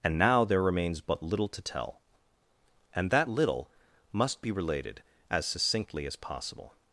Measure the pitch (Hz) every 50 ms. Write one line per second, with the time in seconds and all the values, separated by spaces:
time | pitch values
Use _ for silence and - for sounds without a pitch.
0 | - 90 78 80 92 117 127 120 113 101 98 95 92 92 90 90 87 85 85 76
1 | - - 85 - 80 80 107 101 107 101 - - - - - 65 58 - - _
2 | _ _ _ _ _ _ _ _ _ _ _ _ _ _ _ _ _ _ - 90
3 | 92 92 120 139 160 127 110 143 160 107 65 62 - _ _ _ _ _ _ _
4 | _ _ - 104 120 135 - _ - 113 101 95 87 80 76 71 64 55 52 -
5 | _ _ _ _ _ _ - 82 - - - - - - - 110 104 - - 76
6 | 73 69 - - - - 69 64 - - - - - - _ _ _ _